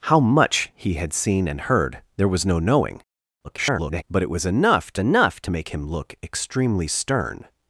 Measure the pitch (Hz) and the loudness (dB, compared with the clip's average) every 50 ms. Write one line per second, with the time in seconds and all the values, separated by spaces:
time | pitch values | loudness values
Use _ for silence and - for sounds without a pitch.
0 | - - 156 160 131 110 131 156 139 - - - - - _ _ - 104 87 76 | 2 4 4 6 6 6 6 6 4 4 2 -2 -4 -4 _ _ -4 -4 -2 -2
1 | 87 78 - - - 110 98 95 92 78 73 71 - - 131 104 73 64 65 - | -4 -4 -4 -2 0 0 2 2 0 0 -4 -6 -2 0 2 2 2 0 -4 -12
2 | _ _ _ - 98 101 92 87 87 95 87 82 80 101 139 147 90 50 50 - | _ _ _ 0 2 2 2 2 2 2 2 2 2 2 2 2 2 0 -6 -12
3 | _ _ _ _ _ _ _ _ _ 73 _ - - - 131 90 82 73 78 87 | _ _ _ _ _ _ _ _ _ -16 _ -4 -2 -2 0 -2 -2 -4 -4 -6
4 | - _ 90 95 90 - 80 85 92 92 92 123 190 233 202 87 - - _ 98 | -8 _ 0 0 0 0 -2 -2 -2 0 2 2 4 4 2 2 0 -4 _ -2
5 | 95 120 190 247 220 95 - - - - 87 82 80 - - 78 71 73 82 78 | 0 2 2 2 2 2 -2 -6 -6 -4 -4 -4 -6 -6 -8 -8 -6 -6 -6 -6
6 | 71 _ - _ - - - - - - - 127 131 123 107 92 82 76 - - | -8 _ -16 _ -14 -10 -8 -8 -8 -4 -2 -2 0 2 2 0 0 -2 -4 -6
7 | - - 135 123 76 52 50 50 - _ _ _ _ | -2 -2 -2 -2 -2 -4 -8 -12 -18 _ _ _ _